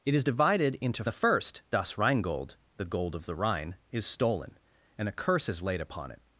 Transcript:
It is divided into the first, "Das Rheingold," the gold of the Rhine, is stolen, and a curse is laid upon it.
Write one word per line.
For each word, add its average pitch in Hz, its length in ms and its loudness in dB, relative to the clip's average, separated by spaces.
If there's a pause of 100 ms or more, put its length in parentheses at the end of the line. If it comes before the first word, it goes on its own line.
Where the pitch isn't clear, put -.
It 143 120 2
is 139 100 4
divided 147 520 4
into 120 300 -2
the 113 80 0
first, - 480 2 (100)
"Das 98 260 0
Rheingold," 92 600 0 (180)
the - 80 -6
gold 90 320 -2
of 82 100 -8
the 87 100 -6
Rhine, 87 420 -2 (160)
is 117 120 -2
stolen, - 540 -2 (380)
and 107 100 -2
a 98 60 -4
curse - 340 0
is 87 160 -4
laid 92 160 0
upon 76 320 -8
it. 57 100 -18 (200)